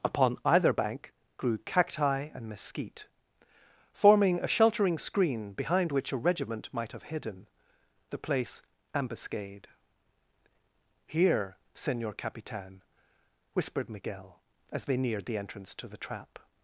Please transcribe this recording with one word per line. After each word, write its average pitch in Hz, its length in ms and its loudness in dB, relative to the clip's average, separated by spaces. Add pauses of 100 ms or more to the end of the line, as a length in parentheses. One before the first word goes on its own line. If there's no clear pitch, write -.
Upon 127 400 2
either 151 300 4
bank 110 400 -4 (240)
grew 117 220 0
cacti 147 720 0
and 113 160 -8
mesquite, - 560 -8 (880)
forming 202 460 8
a - 80 -2
sheltering 208 500 4
screen 120 560 0
behind 170 380 0
which 139 200 0
a 139 60 -2
regiment 117 540 -2
might 117 200 -4
have 107 120 -12
hidden. 107 420 -8 (640)
The - 80 -8
place - 460 -4 (320)
ambuscade. 107 720 -6 (1400)
"Here, 131 500 2 (200)
Senor 117 380 -2
Capitan," 98 680 -10 (720)
whispered 139 380 -4
Miguel, 98 500 -10 (320)
as - 140 -6
they 135 100 0
neared 117 300 -2
the 110 120 -2
entrance 101 380 -8
to 120 120 -12
the 101 100 -14
trap. - 420 -10 (240)